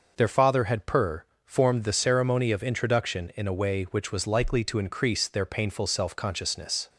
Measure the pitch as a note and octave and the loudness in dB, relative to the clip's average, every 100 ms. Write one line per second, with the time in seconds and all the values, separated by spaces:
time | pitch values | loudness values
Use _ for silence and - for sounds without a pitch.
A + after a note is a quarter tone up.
0 | _ - A2+ - C3+ C3 G#2 A#2 - D3 | _ 0 2 6 4 4 0 -2 0 0
1 | F#2 D#2+ - _ _ - B2+ B2 G#2+ - | 0 -4 -12 _ _ 2 4 4 0 0
2 | C3 B2+ B2+ B2 A#2+ G2+ B2+ A#2 A#2 A#2+ | 2 2 2 2 2 0 -2 -2 0 0
3 | - F#2 F2 - G2+ F#2 G2+ G2 F#2 G#2 | 0 -6 -8 -6 -4 0 0 0 -2 -4
4 | - G2 G#2+ A2 B2 B2+ A2 A2 G2 - | -4 -4 0 0 2 0 0 -2 -2 0
5 | B2+ G2+ - G2+ F#2+ - G#2+ - G2+ - | 0 0 -2 -2 -2 -2 -2 -2 -4 -2
6 | F2+ - G#2 F2 F2+ - E2 - - | -2 -2 -6 -4 -6 -6 -6 -6 -6